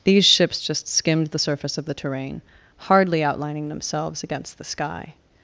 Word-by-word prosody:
These 195 Hz, 0 st, +6 dB
ships 175 Hz, -1 st, +7 dB
just 155 Hz, -1 st, -4 dB
skimmed 160 Hz, -1 st, +2 dB
the 155 Hz, +1 st, -6 dB
surface 145 Hz, -1 st, -2 dB
of 155 Hz, -, -5 dB
the 145 Hz, -, -6 dB
terrain, 135 Hz, -1 st, -8 dB, 0.4 s
hardly 190 Hz, -4 st, +3 dB
outlining 150 Hz, +1 st, -3 dB
themselves 150 Hz, 0 st, -6 dB
against -, -, -9 dB
the -, -, -16 dB
sky. -, -, -8 dB
150 Hz, 165 wpm, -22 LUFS, 145-165 Hz, 0.4 s, ships